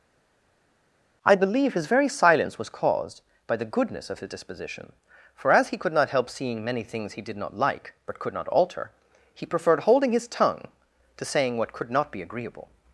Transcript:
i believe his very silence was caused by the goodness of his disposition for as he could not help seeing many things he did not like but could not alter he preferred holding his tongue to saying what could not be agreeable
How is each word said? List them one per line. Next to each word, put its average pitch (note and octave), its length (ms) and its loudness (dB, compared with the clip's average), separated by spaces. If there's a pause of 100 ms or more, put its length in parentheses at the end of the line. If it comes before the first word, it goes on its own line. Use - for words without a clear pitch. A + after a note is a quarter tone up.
(1300)
i G3+ 100 8
believe G#3 380 2
his D#3+ 120 -2
very C4+ 220 4
silence D3+ 500 4
was A2 120 -8
caused F2 500 -2 (260)
by A#2 100 -2
the A2 100 -6
goodness A2 420 -4
of F#2+ 120 -8
his G2 100 -10
disposition E2+ 600 -12 (440)
for C#3 160 2
as A#3+ 160 6
he - 80 -6
could F3+ 160 -4
not D3 180 2
help B2+ 200 0
seeing A#2 340 -6
many A#2+ 180 -4
things G#2 300 -8
he A2+ 100 -12
did G2+ 140 -10
not G2+ 200 -8
like G#2+ 380 -4 (120)
but - 120 -12
could A#2 140 -8
not F2+ 160 -8
alter - 420 0 (440)
he - 100 -12
preferred D#3+ 360 2
holding B3+ 320 4
his A#3 160 0
tongue C3 340 0 (540)
to - 80 -8
saying B2 340 0
what A2 140 -2
could - 180 -8
not C#3+ 200 0
be F#2+ 120 -10
agreeable G#2 460 -10 (260)